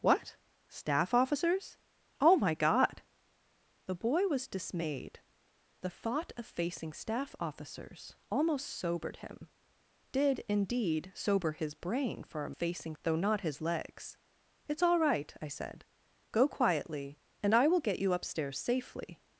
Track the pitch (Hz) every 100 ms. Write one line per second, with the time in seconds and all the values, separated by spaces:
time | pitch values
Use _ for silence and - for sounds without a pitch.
0 | 185 262 - - _ _ _ - - 143
1 | 180 247 262 294 330 381 - - _ _
2 | _ _ 302 370 196 160 156 214 - -
3 | _ _ _ _ _ _ _ _ - 185
4 | 226 311 392 269 - 190 - 170 156 135
5 | - - _ _ _ _ _ _ 185 -
6 | 226 262 349 - 226 - 175 - 160 -
7 | - - - - 165 - 151 - - -
8 | - - _ 233 330 277 - - 170 170
9 | - - - - - _ _ _ _ _
10 | _ 262 285 262 - 208 196 247 196 156
11 | 185 - - 196 165 151 151 - 170 247
12 | 254 - - 156 139 143 170 175 160 151
13 | 170 160 196 214 170 139 160 170 - -
14 | - - _ _ _ _ - 302 349 349
15 | 311 170 151 - 147 - - - - _
16 | _ _ _ 220 294 - 226 156 - 147
17 | 139 147 _ _ 202 226 285 359 220 190
18 | 190 180 - - 139 - - 254 - -
19 | - 175 _